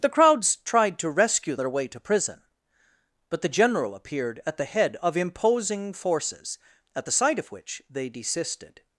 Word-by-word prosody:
The 280 - +4
crowds 305 - +6
tried 215 -6 +2
to 165 - -2
rescue 165 -4 +2
their 130 0 -3
way 135 0 -2
to 120 0 -16
prison, 205 -4 -1 0.9
but 165 -1 -5
the 180 - +1
general 215 - +2
appeared 120 +2 -7
at 155 0 -5
the 145 - -1
head 215 +10 0
of 175 -1 0
imposing 200 +2 0
forces, 170 -5 -3 0.4
at - - -6
the - - -6
sight - - +4
of - - -7
which - - -11
they 135 -1 -6
desisted. 125 +7 -6
175 Hz, 175 wpm, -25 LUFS, 140-215 Hz, 0.9 s, crowds